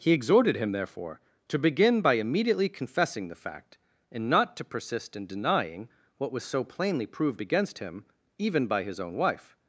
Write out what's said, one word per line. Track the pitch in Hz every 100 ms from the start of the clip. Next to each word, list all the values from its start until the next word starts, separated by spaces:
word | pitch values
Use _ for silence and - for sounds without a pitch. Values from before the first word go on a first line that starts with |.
He | 160
exhorted | 165 120 208 226 104
him, | 110
therefore, | 98 92 - 85 76 _ _ _
to | 147
begin | 156 139 220 233
by | 160
immediately | 120 107 165 233 190 190
confessing | - 123 - 170 110 90
the | 82
fact, | 90 76 _ - _ _ _
and | 120 113
not | 170 240 -
to |
persist | 151 117 - 117 -
in | 107 95
denying | 98 123 180 87 85 117 _ _ _
what | 139
was | 120
so | - 139
plainly | 120 - 196 156 107
proved | - 156 104
against | 101 175 202 -
him | 95 90 - _ _ -
even | 214 160 113
by | 104
his | 98 90
own | 87 92
wife. | 170 95 - _